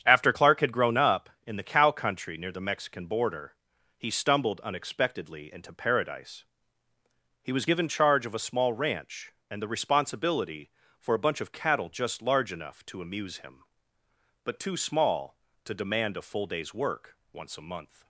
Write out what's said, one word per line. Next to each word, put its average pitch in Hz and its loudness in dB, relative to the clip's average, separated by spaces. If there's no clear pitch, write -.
After 127 8
Clark 147 6
had 139 2
grown 117 4
up, 120 4
in 110 -8
the 98 -6
cow 151 6
country 92 -4
near 87 -8
the 92 -8
Mexican 95 -6
border, 85 -2
he 120 -6
stumbled 123 2
unexpectedly 87 -6
into 87 -16
paradise. 82 -2
He - -6
was 131 -2
given 165 0
charge 143 4
of 104 -8
a 110 -6
small 123 0
ranch 107 -6
and 104 -6
the 104 -4
responsibility 117 -2
for - 0
a 104 0
bunch 151 0
of 104 -8
cattle 139 0
just 120 -6
large 120 2
enough 78 -12
to 98 -12
amuse 92 -8
him, 65 -18
but - -6
too 190 -4
small 101 0
to - -10
demand 104 -2
a - -8
full 101 -6
day's 85 -8
work 113 -6
once 80 -12
a 78 -16
month. 82 -14